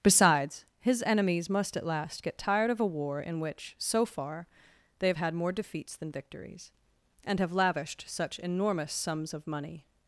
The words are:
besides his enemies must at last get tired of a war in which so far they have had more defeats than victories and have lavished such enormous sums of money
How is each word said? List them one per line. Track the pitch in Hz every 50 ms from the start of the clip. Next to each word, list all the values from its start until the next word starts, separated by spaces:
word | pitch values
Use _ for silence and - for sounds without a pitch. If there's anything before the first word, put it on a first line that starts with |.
| -
besides | 202 - - 202 175 156 143 139 147 - - - _ _ _
his | - 240 254 233 -
enemies | - 220 214 196 185 175 170 170 -
must | 196 202 196 - -
at | - -
last | 165 160 156 151 160 - - -
get | 165 -
tired | - - 208 202 214 220 233
of | 240 220
a | 226
war | 196 160 151 147 143 143 147
in | - 175 165 160
which | 160 156 - - - - -
so | _ - - - 226 233
far | - - - 135 143 156 165 170 _ _ - - - _ _ _ _ _ _
they | 190 185
have | 180
had | 156 175 165 160
more | 170 170 180
defeats | 185 208 202 - - 160 - - -
than | - 160 156
victories | 147 - - _ - - - - - 185 - - _ _ _ _ _ _ _ _ _ - -
and | 214 202 190
have | 190 160
lavished | 175 190 190 185 170 156 151 - - - -
such | - - - 170 147 - -
enormous | - 175 175 185 202 214 190 165 151 151
sums | - - - 175 160 156 156 156 -
of | 151 -
money | 160 151 147 143 160 165 156 _ _ _ _ _